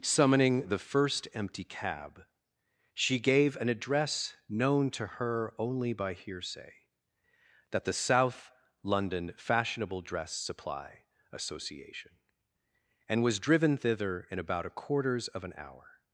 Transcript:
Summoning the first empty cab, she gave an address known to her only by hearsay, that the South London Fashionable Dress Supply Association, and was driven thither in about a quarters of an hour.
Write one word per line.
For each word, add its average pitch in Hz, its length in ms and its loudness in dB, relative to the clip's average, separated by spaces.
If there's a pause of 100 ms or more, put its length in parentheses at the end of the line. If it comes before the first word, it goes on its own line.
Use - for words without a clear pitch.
Summoning 135 640 6
the 98 100 2
first - 560 0
empty 98 280 -4
cab, 73 600 -8 (680)
she - 280 0
gave 139 380 4
an 113 120 0
address 143 640 -2 (140)
known 135 400 2
to 117 160 -6
her 117 540 -4
only 120 340 -2
by 98 200 -4
hearsay, - 600 -12 (960)
that 104 160 -2
the 92 80 0
South 127 580 2 (300)
London 92 560 0
Fashionable 113 640 -2
Dress 85 340 -6
Supply - 680 -10 (280)
Association, - 840 -12 (920)
and 113 140 2
was 117 160 2
driven 151 400 4
thither 101 540 -2
in 92 80 -4
about 87 280 -4
a 87 40 -8
quarters 131 580 -4
of - 160 -10
an 90 140 -10
hour. 67 440 -18 (120)